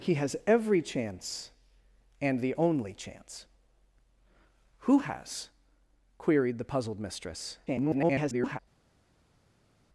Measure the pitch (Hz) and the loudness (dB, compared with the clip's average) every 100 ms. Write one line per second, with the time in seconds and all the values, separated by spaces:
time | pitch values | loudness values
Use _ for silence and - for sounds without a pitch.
0 | - 151 143 - - 233 220 190 147 139 | 2 2 0 0 4 4 4 2 2 -4
1 | 110 90 - - - _ _ _ _ _ | -4 -6 -10 -10 -12 _ _ _ _ _
2 | _ _ 143 131 127 131 170 151 101 95 | _ _ -2 0 -2 2 2 2 -2 -10
3 | - 104 - - - _ _ _ _ _ | -14 -16 -16 -18 -18 _ _ _ _ _
4 | _ _ _ _ _ _ _ _ - 277 | _ _ _ _ _ _ _ _ 4 4
5 | - - - - - _ _ _ _ _ | 4 -8 -10 -12 -12 _ _ _ _ _
6 | _ _ - 147 127 120 117 139 113 107 | _ _ 2 4 4 -2 -4 -2 -2 -6
7 | 101 - 90 80 - - - 123 143 139 | -8 -8 -10 -10 -12 -10 -4 0 2 2
8 | 170 135 147 120 143 143 _ _ _ _ | 2 2 0 0 -2 -4 _ _ _ _
9 | _ _ _ _ _ _ _ _ _ | _ _ _ _ _ _ _ _ _